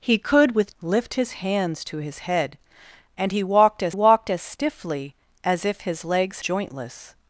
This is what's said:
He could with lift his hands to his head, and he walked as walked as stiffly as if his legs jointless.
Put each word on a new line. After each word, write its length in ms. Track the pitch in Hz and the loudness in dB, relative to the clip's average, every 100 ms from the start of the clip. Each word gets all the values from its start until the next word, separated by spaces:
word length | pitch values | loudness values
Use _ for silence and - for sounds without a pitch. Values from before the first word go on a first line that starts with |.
He 140 | - 226 | 0 0
could 380 | - 294 294 | 4 4 4
with 200 | 220 202 _ | 2 -2 _
lift 320 | 165 214 240 | -2 -2 -2
his 180 | - 240 - | -4 -4 -6
hands 460 | 190 202 180 160 | -4 -2 -2 -6
to 140 | - 156 | -10 -10
his 180 | 147 - | -10 -10
head, 380 | - 180 139 - _ - - - _ - | -2 -2 -2 -8 _ -20 -20 -20 _ -6
and 140 | 190 | -4
he 100 | 202 | -2
walked 400 | 190 202 214 - | 2 6 6 4
as 140 | 180 | -4
walked 380 | 190 214 220 - | 4 6 6 2
as 140 | 180 | -4
stiffly 720 | - - 294 - 170 143 139 _ _ _ | -6 -4 -4 -4 -6 -6 -6 _ _ _
as 200 | 180 180 | -2 0
if 180 | 202 202 | -2 -4
his 220 | - 165 | -6 -6
legs 380 | 165 180 190 - | -2 0 0 -4
jointless. 720 | - 185 208 135 120 - - _ | -4 -4 -4 -10 -12 -14 -20 _